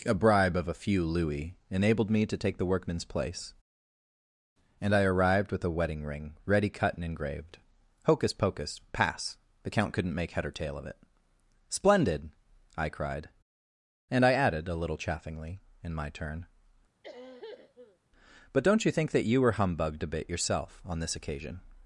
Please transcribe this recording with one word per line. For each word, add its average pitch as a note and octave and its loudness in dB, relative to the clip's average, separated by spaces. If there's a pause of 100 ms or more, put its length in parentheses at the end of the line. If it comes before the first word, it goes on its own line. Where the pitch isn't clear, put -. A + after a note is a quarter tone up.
A A#2+ 0
bribe F#2+ 4
of F2 0
a E2+ -4
few G2 0
louis D#2+ -2 (160)
enabled G2+ 2
me G#2+ 4
to G2+ -4
take F#2+ -2
the F#2+ 0
workman's F2+ -2
place; - -6 (1300)
and G#2 2
I G2+ 4
arrived F#2+ 4
with F#2+ -2
a F2+ 0
wedding D#2+ -2
ring D2+ -8 (140)
ready G2+ 4
cut - 0
and E2+ -6
engraved. D2+ -6 (460)
Hocus D3+ 4
pocus! - -2 (120)
Pass! - -2 (240)
The - -6
count G#2 0
couldn't F2+ -2
make E2+ -2
head E2+ -4
or D#2 -4
tail D2 -4
of C#2+ -10
it." - -12 (720)
"Splendid!" G2+ 2 (440)
I D#2+ -2
cried. D2 -6 (800)
And B2+ 4
I C3 6
added, F#2+ 2
a F2+ -4
little E2 -2
chaffingly, D#2+ -6 (240)
in E2+ -6
my D2+ -6
turn, D#2+ -8 (2000)
"But C3+ 2
don't G#3+ 4
you D#3+ 4
think D#3 0
that A#2+ 2
you B2 4
were A#2 4
humbugged D#2+ 0
a D2+ -6
bit D#2+ -4
yourself, F2 -4
on E2+ -6
this E2 -4
occasion?" D2+ -10 (240)